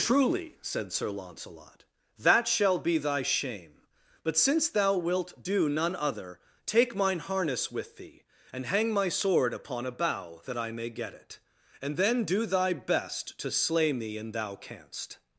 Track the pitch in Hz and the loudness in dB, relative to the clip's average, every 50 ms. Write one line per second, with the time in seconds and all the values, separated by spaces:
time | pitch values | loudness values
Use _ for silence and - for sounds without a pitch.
0 | - - 247 285 269 226 139 101 82 76 - _ - - - 117 104 92 - - | 2 4 4 4 6 4 2 0 -2 -6 -12 _ -10 -4 -4 -4 -4 -2 -4 -2
1 | 123 107 101 101 92 90 85 - - 101 85 80 76 - - _ - _ _ _ | -2 -2 -4 -4 -8 -10 -12 -12 -14 -14 -14 -16 -18 -20 -20 _ -20 _ _ _
2 | _ _ _ - 110 160 190 233 233 - - - 202 196 185 165 135 170 170 151 | _ _ _ 2 6 6 6 6 4 2 2 4 4 4 4 4 2 2 2 2
3 | 135 147 143 143 131 - - - - 131 113 95 85 78 73 _ _ _ _ _ | 2 0 -2 0 0 0 -2 -2 -2 -4 -6 -8 -10 -16 -20 _ _ _ _ _
4 | _ _ _ _ _ 160 - - - 269 302 330 - - - 208 196 196 202 185 | _ _ _ _ _ 0 2 4 4 4 4 2 0 2 2 2 2 4 2 2
5 | 165 170 180 180 175 - - 127 113 170 202 202 165 147 143 156 165 175 185 - | 2 2 0 0 -2 -4 -10 -14 -6 -2 2 2 2 2 2 2 0 0 -2 0
6 | 147 147 113 104 95 90 90 _ _ _ _ _ _ - - 226 254 247 220 196 | -2 -2 -2 -4 -8 -10 -12 _ _ _ _ _ _ 2 4 4 4 4 2 0
7 | 196 190 190 165 143 - 190 190 180 156 131 117 - - 123 117 98 - - - | 2 2 2 -2 -4 -2 -2 0 0 0 0 -2 -4 -4 -4 -6 -6 -6 -12 -16
8 | 95 82 73 - _ _ _ _ _ - - 131 127 120 170 208 226 226 214 202 | -16 -16 -16 -20 _ _ _ _ _ -10 -8 -8 -4 0 0 0 0 2 2 0
9 | 196 185 - - - 196 185 151 131 120 117 104 - - 123 120 120 127 120 - | 0 0 -2 0 2 4 4 4 4 2 0 -4 -6 -6 -4 -4 -4 -4 -2 0
10 | 170 160 127 101 92 85 85 82 - - 123 120 117 113 113 113 117 120 113 117 | 0 0 0 -2 -6 -10 -14 -12 -8 -6 -4 -4 -4 -4 -4 -6 -6 -6 -4 -6
11 | 113 101 85 - - _ - - _ _ _ _ _ _ - - 139 143 151 143 | -8 -8 -8 -14 -18 _ -20 -20 _ _ _ _ _ _ -14 -6 -6 -4 0 0
12 | 190 214 247 254 214 147 180 214 233 180 180 185 185 185 180 135 - - 170 131 | 2 2 2 0 0 0 0 0 2 2 2 2 2 2 0 -2 0 0 0 0
13 | 98 92 - - - - - - - 131 - - - - 165 165 160 156 139 120 | 0 -2 -8 -10 -10 -12 -12 -8 -6 -4 -2 -2 -2 0 2 2 2 2 2 -2
14 | 113 110 107 107 107 113 107 113 110 101 101 - - - 113 87 76 76 - - | -4 -4 -6 -6 -6 -4 -4 -4 -4 -4 -6 -10 -10 -14 -14 -14 -14 _ -12 -12
15 | - - - - _ _ _ | -12 -12 -14 -20 _ _ _